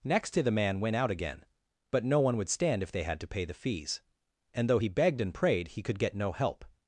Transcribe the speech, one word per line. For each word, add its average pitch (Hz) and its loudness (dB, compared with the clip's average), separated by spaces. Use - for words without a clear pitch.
Next 175 0
day 175 2
the 123 2
man 101 2
went 110 0
out 120 0
again, 82 -6
but 127 2
no 139 4
one 131 4
would 101 -2
stand 139 0
if 92 -4
they 87 -2
had 80 -2
to 87 -8
pay 92 -4
the 82 -10
fees; 85 -4
and 120 0
though 123 6
he 110 2
begged 139 2
and 92 -2
prayed, 98 0
he 107 -10
could 101 -2
get 107 -2
no 101 -2
help. 117 -4